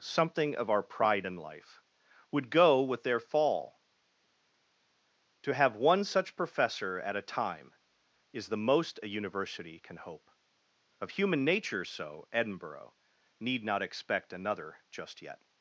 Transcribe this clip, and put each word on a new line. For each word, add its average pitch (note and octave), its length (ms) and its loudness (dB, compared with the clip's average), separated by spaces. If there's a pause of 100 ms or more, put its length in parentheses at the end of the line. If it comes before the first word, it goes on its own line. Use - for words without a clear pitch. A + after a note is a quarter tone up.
Something D#3+ 520 2
of A2+ 120 -2
our G#2 140 4
pride G#2 460 2
in F2+ 100 -4
life D#2 460 -14 (500)
would C3+ 200 -2
go D3+ 300 8
with B2+ 220 -2
their B2 160 2
fall. A#2 600 0 (1600)
To C3+ 140 0
have C3 200 4
one D#3+ 280 4
such F#3+ 320 -2
professor A2 640 -2
at G2+ 180 -4
a G2 60 -4
time E2 500 -6 (580)
is G#2+ 180 -8
the G#2+ 120 -2
most C#3+ 400 2
a G#2+ 60 -10
university G2 720 -6
can - 180 -18
hope - 320 -16 (720)
of G2 80 -6
human F#3 340 2
nature, D3+ 400 0
so D#2 480 -12
Edinburgh F2 600 -4 (460)
need A#2+ 260 -4
not G2+ 160 2
expect - 520 -4
another F2+ 440 -4 (140)
just - 320 -14
yet." - 240 -16 (140)